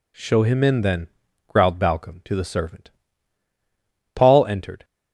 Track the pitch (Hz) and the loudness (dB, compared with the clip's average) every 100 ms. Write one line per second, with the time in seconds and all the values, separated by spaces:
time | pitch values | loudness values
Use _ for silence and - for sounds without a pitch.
0 | _ - - 113 110 127 139 131 101 90 | _ -18 -2 0 2 0 0 0 -2 -4
1 | 85 _ _ _ _ 110 92 90 92 80 | -8 _ _ _ _ 0 0 0 -4 -4
2 | - 87 - 98 90 90 82 - _ _ | -10 -20 -8 -6 -4 -6 -8 -14 _ _
3 | _ _ _ _ _ _ _ _ _ _ | _ _ _ _ _ _ _ _ _ _
4 | _ - 127 143 107 101 92 92 _ _ | _ 2 4 6 2 -6 -8 -20 _ _
5 | _ | _